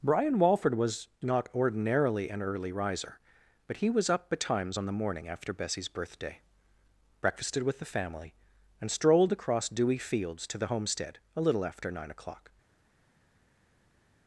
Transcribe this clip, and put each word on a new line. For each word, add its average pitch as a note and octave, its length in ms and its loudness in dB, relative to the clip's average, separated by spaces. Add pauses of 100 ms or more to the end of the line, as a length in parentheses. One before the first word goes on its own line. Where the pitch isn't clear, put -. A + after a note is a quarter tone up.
Brian G#3+ 360 4
Walford F3 340 4
was A2+ 360 -2 (120)
not B2+ 320 0
ordinarily A#2 760 2
an G2+ 120 -6
early F#2+ 300 -4
riser, G2 480 -4 (480)
but - 100 -6
he G#3 120 0
was A#3 200 2
up F3 220 0
betimes G2 480 -2
on G2+ 80 -2
the G2 80 -2
morning G2 340 -2
after E2+ 240 -8
Bessie's F2+ 380 -6
birthday; E2 500 -8 (800)
breakfasted - 440 0
with C3+ 160 0
the - 60 -8
family, E2 480 -4 (460)
and A2 100 -4
strolled E3+ 440 6
across A#2 340 -2
dewy A#2+ 300 2
fields F#2 500 -4
to - 120 -8
the G#2 100 0
Homestead G#2+ 520 -4 (160)
a D#3+ 60 -4
little C3+ 240 2
after F2 260 -6
nine D#2 200 -8
o'clock. - 420 -14 (1700)